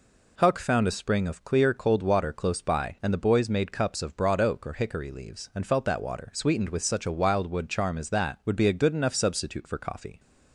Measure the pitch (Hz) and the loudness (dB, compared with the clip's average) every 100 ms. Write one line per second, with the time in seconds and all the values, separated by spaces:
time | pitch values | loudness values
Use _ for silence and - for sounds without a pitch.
0 | _ _ _ - 175 180 - 120 101 - | _ _ _ 4 4 4 0 2 2 0
1 | - 104 90 82 - 131 135 127 117 110 | 0 0 0 -4 0 4 4 2 2 2
2 | 92 98 78 - 92 87 - 78 62 - | 4 2 2 -2 -2 -2 0 0 -2 -4
3 | 104 90 107 120 113 104 98 - 107 - | -2 0 4 4 4 0 -2 -2 -4 -2
4 | 80 - 95 95 113 78 73 78 - 82 | -8 -2 0 2 0 0 -8 -6 -4 -4
5 | 69 65 58 - - 95 92 135 117 65 | -8 -12 -14 -14 -10 -8 -2 0 0 -4
6 | 62 62 - - 143 143 90 82 - 110 | -4 -8 -10 -2 0 0 -2 -2 -2 -2
7 | - 82 95 101 87 87 82 - 95 82 | -4 0 2 2 -2 -4 -4 -2 -2 -2
8 | 76 104 85 - - 101 104 90 151 156 | -2 -2 -2 -4 -4 2 2 4 0 2
9 | 135 - 104 - - - - - - - | -2 0 0 -2 -8 -10 -8 -8 -8 -10
10 | - - _ _ _ | -14 -18 _ _ _